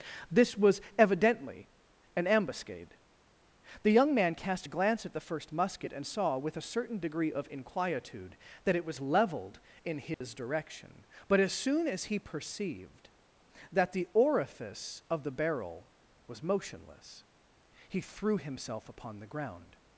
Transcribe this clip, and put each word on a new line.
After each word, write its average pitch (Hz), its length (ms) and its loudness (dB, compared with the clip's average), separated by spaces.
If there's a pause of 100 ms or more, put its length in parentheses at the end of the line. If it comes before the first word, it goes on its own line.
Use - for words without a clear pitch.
(280)
This 220 280 6
was 196 240 6 (160)
evidently 180 720 4 (460)
an 175 120 0
ambuscade. 131 680 0 (880)
The 214 80 6
young 262 240 8
man 175 200 4
cast 190 320 -4
a - 40 -14
glance 190 360 0
at 175 80 -10
the 151 80 -6
first - 320 -8
musket 165 400 -2
and 139 140 -8
saw, 165 320 0
with 151 180 -4
a 165 60 -6
certain 240 360 -4
degree 160 340 -2
of 143 180 -4
inquietude, 139 840 -6 (280)
that 180 120 2
it 170 80 -2
was 151 160 -8
leveled 139 600 0 (240)
in 160 140 -4
his 131 360 -8
direction; - 680 -8 (220)
but 196 140 6
as 190 120 2
soon 311 360 0
as 190 160 -4
he 208 140 -2
perceived 143 920 -8 (640)
that 180 200 2
the 180 200 -2
orifice 202 1000 0
of 156 140 0
the 143 80 -4
barrel 120 580 -4 (380)
was 117 140 -12
motionless, 117 800 -6 (640)
he 185 120 -2
threw 208 380 -2
himself 127 500 -8
upon 107 300 -12
the 104 80 -14
ground. 104 520 -10 (180)